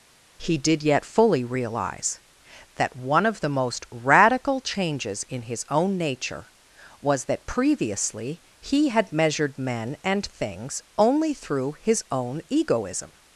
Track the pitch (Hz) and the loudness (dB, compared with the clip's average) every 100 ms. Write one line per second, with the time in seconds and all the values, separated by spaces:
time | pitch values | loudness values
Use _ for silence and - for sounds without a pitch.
0 | _ _ _ - - 160 156 156 151 143 | _ _ _ -8 -2 0 2 2 4 2
1 | - - 226 147 120 131 117 113 92 - | 2 4 4 4 0 -4 -4 -4 -6 -6
2 | - - _ _ - - - - 123 131 | -8 -8 _ _ -20 -20 -20 -4 -4 -2
3 | 127 156 214 202 151 139 127 - - 120 | 0 2 2 -2 -2 0 -2 -4 -12 -6
4 | 123 156 214 254 - 269 - - 175 143 | 4 8 8 4 0 -2 -4 -4 -2 -2
5 | 110 101 - 127 113 117 - 147 185 185 | -4 -6 -8 -8 -8 -8 -2 0 0 0
6 | 160 127 - 76 - _ _ - - - | -2 -4 -8 -10 -16 _ _ -20 -20 -4
7 | 139 139 - 123 - - 277 285 123 98 | 0 0 0 -4 -2 0 2 2 0 -2
8 | - 107 117 170 _ _ - 285 302 226 | -6 -6 -8 -10 _ _ -2 2 4 2
9 | 202 151 160 147 147 135 131 117 113 151 | 0 0 0 2 -2 -2 -4 -4 -6 -6
10 | 190 196 196 - 117 90 131 - _ - | -4 -4 -4 -8 -8 -8 -10 -10 _ 2
11 | 220 294 320 277 - 139 131 151 - 226 | 4 4 0 -4 -4 -4 -4 -4 0 0
12 | - 135 123 147 - 294 311 117 95 92 | 0 -4 -4 -8 -2 -2 2 0 0 -8
13 | 78 _ _ | -12 _ _